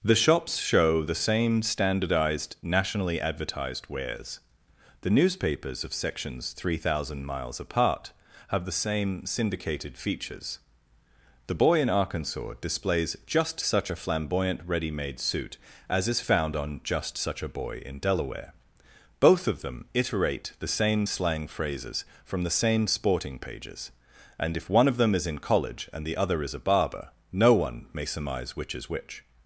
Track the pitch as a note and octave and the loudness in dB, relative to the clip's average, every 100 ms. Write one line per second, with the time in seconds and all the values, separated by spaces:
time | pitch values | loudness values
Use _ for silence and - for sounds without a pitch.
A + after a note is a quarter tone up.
0 | G2+ A2 - E3 - - - G2 D#2+ D#2+ | 6 6 6 4 2 -4 4 6 6 4
1 | D#2 E2 - A2 A#2 A2+ A2 - G2 F#2+ | 0 -2 2 2 4 2 0 0 2 2
2 | F2+ E2+ D#2 D2+ - - E2 F2+ F#2+ G#2 | 2 2 2 0 -4 -10 0 0 2 -2
3 | F#2 E2+ D#2+ D#2 D#2 C#2+ C2 C2 - C#2 | -2 0 -2 -4 -6 -4 -6 -6 -8 -8
4 | B1+ A1 - - _ _ _ _ - _ | -6 -8 -10 -14 _ _ _ _ -20 _
5 | F#2 A2 F#3 F3+ E2 C#2+ C#2+ B1 - - | 2 4 4 2 -2 -2 -6 -8 -8 -6
6 | D#2 - D2 B1+ - - F#2 D#2+ E2+ D2+ | -6 -6 -10 -8 -10 -4 -2 -2 0 -2
7 | D2 C#2+ C#2 C2+ B1 - - A#2+ A#2 C#2+ | -2 -6 -6 -6 -8 -10 -4 2 2 0
8 | - _ _ - - G2 F2+ - G#2+ G#2+ | -8 _ _ -20 -4 -4 -2 -4 -2 0
9 | G2 F#2 - - A2 F#2 - D2+ D#2 - | -2 -4 -4 -2 -2 -2 -4 -4 -6 -6
10 | G#2+ F#2 - - - - _ _ _ _ | -4 -4 -6 -10 -12 -14 _ _ _ _
11 | _ _ _ _ - D#2 C#3+ E3+ B2+ G2 | _ _ _ _ -6 2 4 4 4 2
12 | F#2+ E2+ D2+ - A1+ - E2+ - F#2+ E2+ | 2 -2 -4 -6 -8 -8 -6 -4 0 2
13 | E2 - - D#3 D#3 - - G#2 - E2 | 0 -6 -2 0 0 -4 0 0 0 -6
14 | - D#2+ D2+ F2+ F#2 F2+ E2+ E2+ D#2+ D2+ | -2 -2 0 0 0 -2 -2 -2 -2 -4
15 | C#2+ C2 - - A1+ - - - - F#2+ | -6 -4 -4 -4 -6 -14 -20 -20 -2 0
16 | G2+ A#2 - F#2+ D#2 D2 D2 C#2+ - E2 | 0 -2 2 2 2 -2 -4 -6 -4 -4
17 | - - - - D#2 C2+ A#1+ A1+ - C#2+ | -4 -6 -6 -4 -8 -6 -8 -8 -10 -4
18 | G2 F#2 C#2 A1+ - - _ _ - - | 0 0 -2 -6 -12 -20 _ _ -20 -20
19 | _ _ D3+ F#3 - D#2 C2+ B1+ - A#2+ | _ _ 6 8 2 -2 -6 -8 -4 -2
20 | B2+ G#2 E2 C2+ - - E2 - G#2+ G#2+ | 0 0 0 0 -8 -8 -4 0 2 2
21 | G2+ - F2 D#2 D2+ - D#2 C#2 A#1+ - | 0 0 0 0 -4 -4 -4 -4 -6 -8
22 | - - - F#2 F2 - A2+ A2 G#2+ G2+ | -10 -20 -6 -2 0 2 2 2 2 2
23 | G#2 F2 D2 C2 C2 A1 - G1+ - - | 2 2 -2 -8 -10 -10 -12 -12 -14 -18
24 | _ - - - E2 D#2+ - G2+ C3+ A#2+ | _ -20 -20 -4 -2 -2 4 6 6 4
25 | A2+ F#2+ E2 D2 - G#2+ C2 A#1 - - | 4 4 0 -6 2 2 2 -6 -10 -8
26 | D#2 D#2+ F#2+ E2 C#2 C#2+ F#2 G2 D2+ G1+ | -4 -2 0 0 -2 -4 2 4 2 -4
27 | - _ _ F#2 A#2 G2 C#2 A#1 - D#2 | -14 _ _ 4 6 6 4 -4 -10 -8
28 | C#2+ - C#2+ B1+ B1 - D2 - - E2 | -6 -4 -4 -4 -6 -8 -8 -8 -6 -6
29 | - - _ _ | -6 -18 _ _